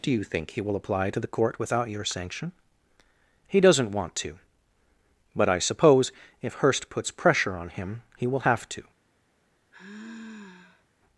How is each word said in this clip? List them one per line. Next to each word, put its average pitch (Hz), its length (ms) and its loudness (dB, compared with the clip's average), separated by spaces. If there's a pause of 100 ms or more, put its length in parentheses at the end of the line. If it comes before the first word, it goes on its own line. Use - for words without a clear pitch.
"Do 151 100 -2
you 110 120 2
think 82 280 -6
he - 100 -6
will 101 140 -2
apply 95 360 -2
to - 80 -4
the 117 80 -6
Court - 340 -2
without 120 300 -2
your 104 160 -8
sanction?" 92 480 -8 (920)
"He 196 140 2
doesn't 135 320 6
want 95 240 -4
to; - 240 -8 (960)
but 101 140 2
I 90 80 2
suppose, 131 520 6 (300)
if 117 140 -8
Hurst - 340 0
puts - 240 -6
pressure 110 460 2
on 85 100 -10
him, 101 360 -10 (120)
he 123 100 -4
will 127 220 0
have 120 220 2
to. - 160 -12 (2250)